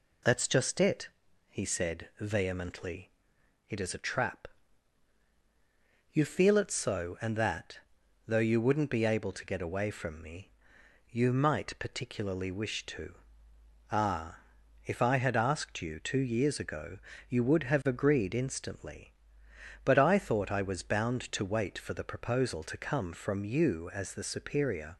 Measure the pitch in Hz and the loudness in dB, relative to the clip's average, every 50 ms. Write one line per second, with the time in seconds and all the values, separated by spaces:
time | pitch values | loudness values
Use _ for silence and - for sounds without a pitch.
0 | _ _ _ _ - 117 123 - - - - 131 - - - - 185 196 - - | _ _ _ _ 4 4 4 4 2 2 2 2 2 2 2 2 2 2 2 -2
1 | - - _ _ _ _ - _ _ _ _ - 98 - - - 92 85 82 80 | -8 -16 _ _ _ _ -20 _ _ _ _ -6 -4 -2 -2 -2 -2 -2 -2 -6
2 | - - _ - 104 104 107 104 95 92 92 90 90 87 - - - 92 85 87 | -12 -18 _ -10 -6 -2 0 0 0 0 -2 -4 -6 -6 -8 -8 -8 -8 -8 -8
3 | 95 _ _ _ _ _ _ _ _ _ _ _ _ _ 113 98 95 - - 95 | -12 _ _ _ _ _ _ _ _ _ _ _ _ _ -6 -6 -4 -6 -6 -6
4 | - - - - 123 95 - _ - - - _ _ _ _ _ _ _ _ _ | -6 -4 0 0 0 -2 -2 _ -18 -20 -20 _ _ _ _ _ _ _ _ _
5 | _ _ _ _ _ _ _ _ _ _ _ _ _ _ _ _ _ _ _ _ | _ _ _ _ _ _ _ _ _ _ _ _ _ _ _ _ _ _ _ _
6 | _ _ _ 156 147 - - - 180 202 208 208 196 - - - - 123 101 90 | _ _ _ 2 2 2 4 6 6 8 8 6 2 2 -4 -2 0 0 0 0
7 | 85 87 - - 113 113 110 107 110 101 80 82 - _ - - _ _ _ _ | -2 -4 -6 -4 -4 -2 0 2 2 2 2 -2 -8 _ -20 -20 _ _ _ _
8 | _ _ _ _ _ - 113 110 113 113 113 117 110 127 143 151 151 - - 113 | _ _ _ _ _ 0 2 2 4 4 4 4 4 4 2 2 0 0 2 2
9 | 110 110 110 107 98 98 - - - - 98 90 90 82 87 98 104 104 - - | 2 2 2 0 0 -4 -6 -8 -8 -6 -6 -4 -4 -4 -2 -2 -2 -2 -4 -6
10 | - 85 78 78 82 80 82 90 104 - _ _ _ - - - - - - _ | -8 -8 -8 -8 -14 -14 -14 -14 -16 -18 _ _ _ -20 -20 -20 -20 -20 -20 _
11 | _ _ - 120 123 123 123 131 143 156 139 98 85 - - _ - - - - | _ _ 0 2 4 4 4 4 4 4 2 2 -2 -6 -10 _ -10 -8 -8 -8
12 | 131 - - - 107 98 92 92 95 95 92 98 110 - - - - - - - | -10 -8 -6 -6 -4 -4 -2 -2 -4 -4 -2 -4 -4 -4 -6 -8 -8 -10 -10 -10
13 | 80 82 90 - - - - - - - - - - - - - _ - 117 107 | -12 -12 -14 -20 -20 -20 -20 -20 -20 -20 -20 -20 -20 -20 -20 -20 _ -2 0 2
14 | 107 101 92 82 80 80 - - - - - - _ - - - - - 104 - | 2 2 0 -2 -4 -10 -14 -16 -20 -20 -20 -20 _ -20 -20 -12 -8 -8 0 0
15 | 127 120 135 131 120 135 120 117 113 131 151 - - - - - - 80 78 78 | 2 2 2 2 2 2 2 2 2 2 0 -2 -4 -10 -8 -8 -8 -8 -8 -6
16 | - - - 131 135 123 113 117 135 147 135 - 95 - - 76 76 85 92 104 | -6 -2 0 0 0 0 0 2 2 0 0 -2 -6 -6 -6 -8 -8 -10 -14 -14
17 | - - - - - - 127 120 120 123 151 170 139 123 151 143 131 139 123 123 | -16 -20 -20 -20 -10 0 2 2 4 6 4 4 4 2 0 2 2 0 0 4
18 | - 143 151 131 98 90 92 123 131 135 - - - - 95 - - 76 73 - | 4 4 4 4 2 0 0 -2 -2 -2 -4 -6 -8 -10 -10 -10 -12 -14 -14 -14
19 | - - _ _ - - - - - - - - - - - - - 139 131 135 | -18 -20 _ _ -20 -20 -20 -20 -20 -20 -20 -18 -18 -18 -18 -2 2 4 6 8
20 | 135 165 196 196 - - 120 104 95 - 104 101 98 92 95 87 - - 110 104 | 8 8 6 4 4 2 0 0 2 0 0 -2 0 -2 -2 -4 -2 0 0 2
21 | 110 120 127 120 - - - - 104 92 101 110 104 87 - - - - 92 - | 2 0 -2 -2 -4 -6 -4 -4 -2 0 0 -2 -2 -2 -6 -10 -8 -8 -6 -6
22 | 90 - - - - - 120 127 131 113 - 80 78 - - - - - 151 139 | -6 -8 -10 -8 -4 -2 2 2 2 0 0 -6 -8 -8 -10 -10 -4 -2 -2 -2
23 | 98 85 85 - - - 101 98 101 101 117 151 175 135 87 80 85 87 98 101 | -2 -4 -6 -6 -4 -2 -2 -2 -2 -2 2 2 4 4 2 0 -6 -8 -6 -6
24 | 95 - - 107 95 - - - - - - 143 143 131 98 80 76 78 90 | -6 -6 -6 -8 -8 -6 -6 -8 -8 -2 -2 0 0 0 -2 -4 -6 -10 -12